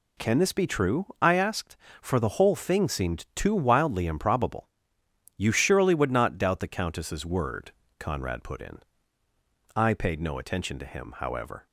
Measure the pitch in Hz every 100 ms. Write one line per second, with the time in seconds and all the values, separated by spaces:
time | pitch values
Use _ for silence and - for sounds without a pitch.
0 | _ _ - 127 185 - 175 - 92 139
1 | 202 - 165 180 196 - - - - -
2 | - 131 110 - 196 175 - 190 170 -
3 | 90 85 - - 196 208 123 123 160 92
4 | 85 78 - 123 - - _ _ _ _
5 | _ _ _ - 104 107 - 196 190 165
6 | 147 127 113 85 95 92 85 - 87 82
7 | 82 80 82 90 71 50 - _ _ _
8 | - 71 65 60 - 65 50 50 _ _
9 | _ _ _ _ _ _ _ - 113 107
10 | 98 78 82 65 - 92 - 67 67 65
11 | 58 - 65 60 57 - _